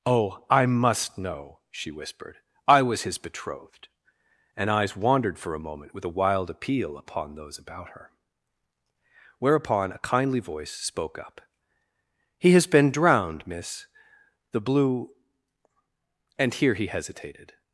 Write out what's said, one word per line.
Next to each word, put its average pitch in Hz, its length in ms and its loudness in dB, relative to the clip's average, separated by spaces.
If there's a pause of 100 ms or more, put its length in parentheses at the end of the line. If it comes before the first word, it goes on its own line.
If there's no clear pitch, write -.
"Oh, 113 440 0
I 131 160 6
must 123 520 0
know!" 71 420 -8 (100)
she - 220 -10
whispered. - 460 -14 (300)
"I 139 140 8
was 120 220 0
his - 140 -6
betrothed"; - 720 -12 (680)
and 98 140 -2
eyes 107 260 0
wandered 113 420 2
for 85 160 -8
a 78 60 -6
moment 76 340 -12
with - 100 -12
a 87 60 -6
wild 95 400 0
appeal 90 480 -4
upon 76 380 -10
those 76 240 -16
about - 300 -16
her. - 220 -20 (1300)
Whereupon 123 520 2
a - 80 -14
kindly 131 420 0
voice 78 320 -10
spoke - 460 -8
up. - 240 -16 (960)
"He 180 140 6
has 175 140 8
been 143 240 6
drowned, 113 560 2
miss. 87 400 -10 (680)
The 117 80 -2
blue" 131 540 0 (1200)
and 135 160 2
here 131 200 2
he 101 120 -2
hesitated. - 680 -10 (200)